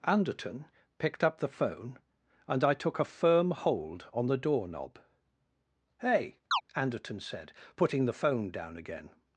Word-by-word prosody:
Anderton 185 -8 +1 0.3
picked 155 +2 -2
up 160 0 +5
the 145 - -1
phone 130 -2 -4 0.5
and 130 - 0
I 145 0 +7
took 160 +3 -3
a 150 - +4
firm 170 +1 +5
hold 85 - -2
on 120 +1 -1
the 135 +2 +2
doorknob. 115 - -2 1.0
"Hey," - - +1 0.4
Anderton 115 -6 -2
said, - - -10 0.2
putting 135 -2 +3
the 120 - +1
phone 120 - 0
down 85 -1 -9
again. 80 - -11
135 Hz, 140 wpm, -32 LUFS, 110-155 Hz, 1.0 s, I